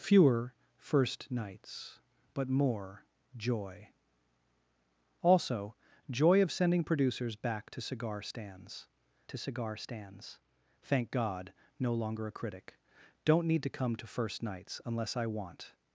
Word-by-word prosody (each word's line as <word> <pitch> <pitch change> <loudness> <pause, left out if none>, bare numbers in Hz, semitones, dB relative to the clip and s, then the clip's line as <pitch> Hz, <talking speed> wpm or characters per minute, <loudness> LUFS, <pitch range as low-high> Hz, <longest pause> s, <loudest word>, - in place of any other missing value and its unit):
Fewer 130 - +7 0.2
first 135 -4 +1
nights 110 -7 -7 0.3
but 135 -1 -2
more 115 -8 0 0.3
joy... 105 -4 -4 1.3
also 125 - +4 0.3
joy 160 +10 +7
of 190 - +3
sending 175 -1 +3
producers 130 -7 +1
back 110 -1 -4
to - - -9
cigar 115 -4 -5
stands 100 -4 -10 0.4
to - - -8
cigar 115 -5 -5
stands.... 100 -5 -10 0.4
Thank 125 -5 0
God, 100 -7 -2 0.2
no 125 -2 0
longer 110 -1 -2
a - - -9
critic... 100 -4 -9 0.5
don't 165 +2 +5
need 160 -2 +2
to - - 0
come 125 -4 -2
to 115 - -10
first 115 -1 -4
nights 95 -4 -6
unless 115 0 -2
I 115 -1 0
want 105 -6 -7
115 Hz, 130 wpm, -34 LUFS, 105-135 Hz, 1.3 s, Fewer